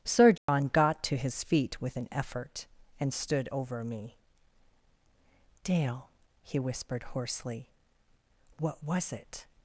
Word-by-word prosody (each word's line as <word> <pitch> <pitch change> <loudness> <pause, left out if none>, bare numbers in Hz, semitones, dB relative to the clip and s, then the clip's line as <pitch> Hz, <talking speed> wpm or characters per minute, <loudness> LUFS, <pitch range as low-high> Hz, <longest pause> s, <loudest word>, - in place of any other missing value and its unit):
Sir 240 -1 +10
John 140 - +1
got 155 0 +5
to 145 - +1
his 130 -1 -3
feet 145 -8 +1
with 125 +1 -5
an 120 -2 -4
effort, 130 0 -6 0.3
and 135 -2 0
stood 135 +1 -1
over 130 -4 -4
me. 115 0 -9 1.5
"Dale," 135 -8 0 0.3
he 145 - -2
whispered 130 -1 -4
hoarsely, 125 -1 -6 0.9
"what 155 -1 -4
was 180 +3 -1
it?" - - -11
135 Hz, 125 wpm, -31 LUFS, 125-150 Hz, 1.5 s, Sir